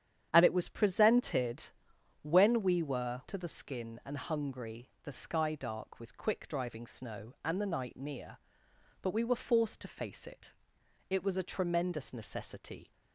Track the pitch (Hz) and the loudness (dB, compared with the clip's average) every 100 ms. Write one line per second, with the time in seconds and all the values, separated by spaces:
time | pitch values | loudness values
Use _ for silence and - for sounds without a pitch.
0 | _ _ _ 165 170 180 - - 202 180 | _ _ _ 6 6 4 -2 0 0 6
1 | 214 240 - 139 123 120 - _ _ _ | 6 6 2 0 0 -4 -6 _ _ _
2 | _ _ 151 170 214 240 190 175 147 127 | _ _ 4 6 6 6 2 2 0 -2
3 | 123 123 - 190 175 - - 127 113 113 | -2 -6 -8 -6 0 -2 -2 -6 -6 -10
4 | - 143 - 156 143 127 113 113 123 _ | -8 -8 -4 -2 -2 -4 -8 -8 -14 _
5 | - 135 - 165 156 156 120 110 - - | -2 0 2 0 -2 -4 -6 -6 -10 -14
6 | 117 - - - - 143 123 117 117 - | -16 -4 -4 -4 -6 -6 -4 -6 -8 -6
7 | 123 107 113 - 156 180 202 151 127 - | -6 -8 -12 -8 -4 -2 -2 -2 -4 -8
8 | 143 131 85 120 _ _ _ _ - _ | -8 -8 -10 -16 _ _ _ _ -20 _
9 | 190 208 233 240 - 233 226 - - - | -2 -2 0 -2 2 2 2 -4 -10 -8
10 | 110 - - - - _ _ _ _ _ | -6 -4 -6 -8 -20 _ _ _ _ _
11 | _ 190 196 185 180 - 175 170 180 165 | _ -2 0 -2 -4 -2 0 0 0 0
12 | - 123 - 110 - - - 92 - _ | 0 0 -4 -2 -4 -4 -10 -12 -14 _
13 | _ | _